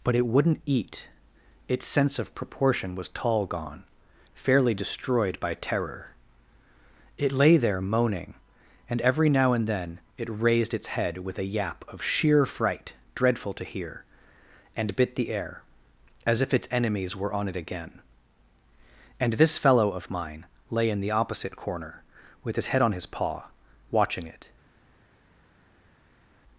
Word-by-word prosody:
But 125 - +2
it 125 0 +3
wouldn't 145 +7 +3
eat, 130 -8 -2 0.6
its 125 - -1
sense 140 -1 +3
of - - -6
proportion 125 -9 -1
was 90 -1 -6
tall 110 -4 0
gone, 80 -5 -8 0.5
fairly 130 -3 +3
destroyed 105 +1 0
by - - -2
terror. - - -5 1.0
It 140 -2 +1
lay 145 +5 +7
there 105 - 0
moaning, 105 -2 -1 0.6
and 120 -1 -1
every 150 +5 +4
now 130 -3 +5
and 115 -2 0
then 90 -5 -4 0.2
it 115 -3 -6
raised 115 0 +3
its - - -3
head 85 +1 -3
with 95 0 -8
a 95 - -3
'yap' 95 -3 -4
of - - -14
sheer 150 -2 +4
fright, - - -3 0.2
dreadful 125 -5 +1
to - - -8
hear, - - -9 0.7
and 105 -3 -3
bit 125 +2 +2
the - - -2
air, - - -6 0.6
as 115 +1 +4
if 135 0 0
its 130 - +2
enemies 105 -7 -1
were 100 +1 -4
on 100 -1 -2
it 90 - -6
again; 85 - -9 1.2
and 120 -3 +1
this 155 +6 +6
fellow 120 -7 +5
of 90 -1 -9
mine 80 -4 -7 0.3
lay 115 0 +1
in 105 -2 -1
the 100 +2 -2
opposite 110 +2 0
corner, - - -8 0.4
with - - -4
his - - +1
head 130 - +2
on 115 -4 +4
his 90 -2 -5
paw, - - -5 0.4
watching 85 -2 +1
it. - - -18
115 Hz, 150 wpm, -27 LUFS, 95-130 Hz, 1.2 s, lay